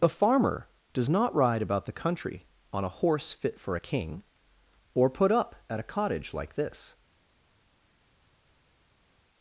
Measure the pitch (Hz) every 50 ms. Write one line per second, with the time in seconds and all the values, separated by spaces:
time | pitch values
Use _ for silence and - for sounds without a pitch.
0 | - 156 - - 202 220 254 277 - 90 82 73 - _ _ _ _ _ _ 131
1 | 120 127 160 196 240 247 - 156 131 120 117 110 107 87 101 98 - - - -
2 | - 165 175 - - - - 90 - _ _ _ _ _ - 98 98 92 - -
3 | - 170 156 147 - - - _ - 120 - - - 101 90 85 - - - 127
4 | 85 78 73 95 - _ _ _ _ _ _ _ _ _ _ _ _ _ _ 127
5 | 127 131 131 - 190 190 208 240 - - - - _ - 117 - - - - 208
6 | 208 202 92 78 - - - 76 73 - - - 147 - - - - - - _
7 | _ _ _ _ _ _ _ _ _ _ _ _ _ _ _ _ _ _ _ _
8 | _ _ _ _ _ _ _ _ _ _ _ _ _ _ _ _ _ _ _ _
9 | _ _ _ _ _ _ _ _